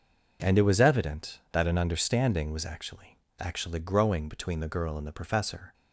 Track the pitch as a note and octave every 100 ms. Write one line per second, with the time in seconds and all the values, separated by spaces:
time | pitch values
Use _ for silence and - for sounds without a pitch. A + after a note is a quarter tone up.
0 | _ _ _ _ F#2 F#2+ G2+ G2 C3+ C3+
1 | D2+ D#2 - - _ E2 E2+ E2+ F2 E2
2 | - A#2+ C3 F2+ D2+ D#2 E2 D#2+ - -
3 | - _ _ _ F2 - E2+ E2 E2 G2
4 | A2 F2 D2+ - - E2 D#2+ F2 E2 D2+
5 | D2+ - - A2 - - F2+ _ _